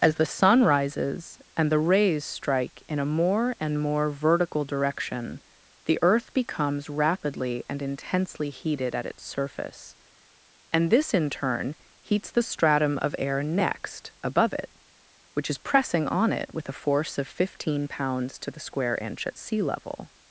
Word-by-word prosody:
As 160 Hz, -2 st, +6 dB
the 160 Hz, -, +3 dB
sun 200 Hz, +10 st, +6 dB
rises 140 Hz, -, +1 dB, 0.2 s
and 155 Hz, -2 st, +2 dB
the 155 Hz, -, +5 dB
rays 170 Hz, -1 st, +4 dB
strike 130 Hz, -3 st, -2 dB
in 150 Hz, -, -2 dB
a 140 Hz, -, 0 dB
more 190 Hz, -, +2 dB
and 150 Hz, -1 st, -1 dB
more 150 Hz, 0 st, +1 dB
vertical 155 Hz, +1 st, +2 dB
direction 140 Hz, -3 st, -3 dB, 0.4 s
the 160 Hz, -, +2 dB
earth 215 Hz, +8 st, +4 dB
becomes 145 Hz, -, -1 dB
rapidly 145 Hz, -5 st, -1 dB
and 140 Hz, +1 st, -4 dB
intensely 150 Hz, +3 st, -2 dB
heated 135 Hz, -2 st, -3 dB
at 120 Hz, -, -3 dB
its -, -, -9 dB
surface, 140 Hz, -1 st, -6 dB, 0.8 s
and 165 Hz, 0 st, +3 dB
this 275 Hz, +4 st, +4 dB
in 160 Hz, -7 st, +3 dB
turn 130 Hz, 0 st, -2 dB, 0.3 s
heats 210 Hz, -1 st, -1 dB
the 240 Hz, -, +3 dB
stratum 150 Hz, -8 st, +3 dB
of 145 Hz, -, -1 dB
air 135 Hz, +1 st, 0 dB
next 165 Hz, +7 st, -2 dB
above -, -, +3 dB
it, -, -, -6 dB, 0.6 s
which -, -, -2 dB
is -, -, -1 dB
pressing 175 Hz, -, +2 dB
on 225 Hz, -, +2 dB
it -, -, -3 dB
with 160 Hz, -3 st, -6 dB
a 135 Hz, -, -7 dB
force 145 Hz, +1 st, 0 dB
of 140 Hz, -, -2 dB
fifteen 150 Hz, -5 st, -2 dB
pounds 130 Hz, -2 st, -3 dB
to -, -, -6 dB
the 155 Hz, +2 st, -11 dB
square 125 Hz, -4 st, -1 dB
inch -, -, -5 dB
at -, -, -7 dB
sea -, -, -2 dB
level. -, -, -5 dB
150 Hz, 165 wpm, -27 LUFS, 140-170 Hz, 0.8 s, As